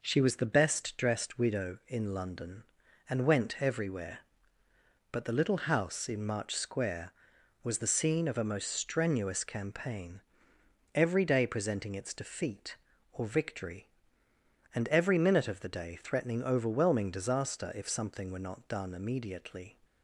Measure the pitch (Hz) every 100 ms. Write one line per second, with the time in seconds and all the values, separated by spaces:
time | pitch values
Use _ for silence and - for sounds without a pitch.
0 | - 143 131 - 117 139 156 - - -
1 | 123 113 - - 120 104 92 90 _ 120
2 | 104 95 92 90 87 95 - _ _ _
3 | - 127 127 147 107 - 139 - 101 95
4 | 85 - _ _ _ _ _ _ _ _
5 | _ 120 117 120 170 190 147 143 90 -
6 | - 107 104 107 - - - - 113 85
7 | 82 _ _ _ _ _ 123 107 117 -
8 | 160 160 165 120 110 101 - - - -
9 | 165 131 98 95 - 110 98 - 139 107
10 | 87 95 _ _ _ _ _ _ _ -
11 | 165 185 170 135 120 117 101 101 101 98
12 | - - 104 - 151 98 - - _ _
13 | _ - 110 147 151 - 87 90 _ _
14 | _ _ _ _ _ _ _ 240 226 156
15 | 180 180 175 185 120 95 92 90 85 85
16 | - 131 123 117 127 127 113 113 175 131
17 | 101 92 98 131 135 - 92 104 - -
18 | 107 - 95 92 95 92 _ 107 95 90
19 | 104 131 110 90 - 92 90 _ _ _